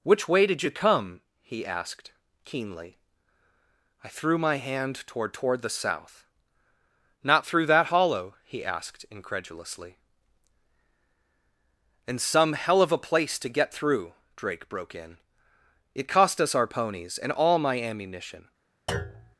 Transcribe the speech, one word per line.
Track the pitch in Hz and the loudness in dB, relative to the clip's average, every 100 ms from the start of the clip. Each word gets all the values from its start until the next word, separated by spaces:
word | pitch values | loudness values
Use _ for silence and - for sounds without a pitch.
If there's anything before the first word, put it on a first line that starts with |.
"Which | 156 208 - | 4 4 6
way | 185 190 | 4 4
did | 156 | 2
you | - | -2
come?" | - 208 170 95 90 _ _ | 0 2 2 0 -14 _ _
he | _ 113 | _ -8
asked, | 90 87 - - - _ _ _ | -6 -6 -6 -14 -20 _ _ _
keenly. | - 143 107 85 87 _ _ _ _ _ _ _ _ _ _ _ | -10 -8 -8 -10 -14 _ _ _ _ _ _ _ _ _ _ _
I | - | -18
threw | - 156 165 | -4 0 2
my | 156 | 2
hand | 143 131 135 135 131 | 0 -2 -4 -4 -6
toward | - 123 107 | -8 -4 -4
toward | - 131 127 | -2 0 0
the | 113 | -2
south. | - 104 80 85 - _ _ _ _ _ _ _ _ _ _ | -4 -2 -4 -8 -20 _ _ _ _ _ _ _ _ _ _
"Not | 135 151 | 4 4
through | - 170 156 | 4 0 6
that | 156 165 | 4 6
hollow?" | 175 185 107 92 _ | 4 4 2 -4 _
he | _ 120 | _ -6
asked | 95 85 - - - | -4 -6 -8 -18 -18
incredulously. | 104 - 98 90 82 85 - 87 92 _ _ _ _ _ _ _ _ _ _ _ _ _ _ _ _ _ _ _ _ - | -16 -8 -8 -8 -14 -12 -14 -14 _ _ _ _ _ _ _ _ _ _ _ _ _ _ _ _ _ _ _ _ _ -8
"And | 123 | -4
some | - 160 160 | 2 4 4
hell | 147 - 190 | 2 2 4
of | 175 | 4
a | 165 | 2
place | - 165 147 - | 2 0 0 -6
to | 127 | -4
get | 120 - | -2 -2
through," | - 147 131 87 _ _ | 0 0 0 -2 _ _
Drake | - 104 85 - | -8 -6 -6 -10
broke | 98 87 | -10 -10
in. | 87 82 85 _ _ _ _ _ _ _ | -14 -16 -20 _ _ _ _ _ _ _
"It | 131 131 | -10 0
cost | 185 190 - | 4 4 4
us | 151 | 0
our | 135 113 | 2 0
ponies | - 113 95 87 - | -2 -4 -4 -10 -8
and | 127 | -4
all | - 160 170 | 2 4 4
my | 143 127 | 2 -2
ammunition." | 117 107 98 90 - 85 - _ _ _ - - - - - | -4 -8 -10 -12 -12 -16 -20 _ _ _ -8 -6 -8 -16 -20